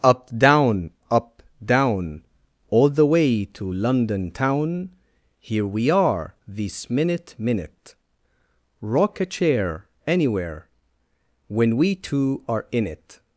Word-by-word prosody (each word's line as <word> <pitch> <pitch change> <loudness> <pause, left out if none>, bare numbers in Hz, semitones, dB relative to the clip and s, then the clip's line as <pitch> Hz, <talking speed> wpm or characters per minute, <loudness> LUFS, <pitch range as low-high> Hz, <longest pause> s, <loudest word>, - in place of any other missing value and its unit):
Up, 125 -1 +4
down! 125 - +5 0.2
Up, 115 0 0 0.2
down! 105 - +1 0.5
All 120 +6 +6
the 150 +2 +4
way 145 -9 +3
to 100 -1 -9
London 105 -2 -1
town, 150 - -2 0.5
Here 105 -2 -3
we 110 +7 0
are 110 - +1
this 100 -1 -7
minute 165 +7 -2
minute! 110 -7 -5 0.8
Rock 190 - 0
a 190 - 0
chair 105 - -1 0.2
Anywhere, 105 - -1 0.8
When 115 +2 +1
we 185 +8 +2
two 140 -6 -2
are 110 -2 -3
in 115 -3 -1
it. - - -13
120 Hz, 115 wpm, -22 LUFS, 100-145 Hz, 0.8 s, All